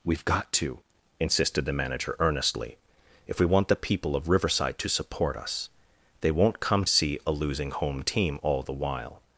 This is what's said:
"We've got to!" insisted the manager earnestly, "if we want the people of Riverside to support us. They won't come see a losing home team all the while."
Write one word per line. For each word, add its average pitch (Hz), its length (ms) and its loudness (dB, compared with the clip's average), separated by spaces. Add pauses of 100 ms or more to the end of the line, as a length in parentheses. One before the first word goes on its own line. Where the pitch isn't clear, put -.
"We've 82 220 0
got 87 280 0
to!" 69 260 -2 (400)
insisted - 460 0
the 71 80 -2
manager 65 460 -4
earnestly, 65 580 0 (500)
"if - 120 -6
we 92 60 6
want 95 220 4
the 101 80 4
people 82 400 -2
of 76 120 -2
Riverside 80 520 2
to - 100 -4
support - 480 -2
us. - 320 -10 (520)
They 80 100 4
won't 95 280 4
come 98 260 2
see 73 400 0
a 80 60 2
losing 71 380 -2
home 69 320 -2
team 82 380 0
all 69 220 0
the 67 100 -6
while." 69 500 -6 (160)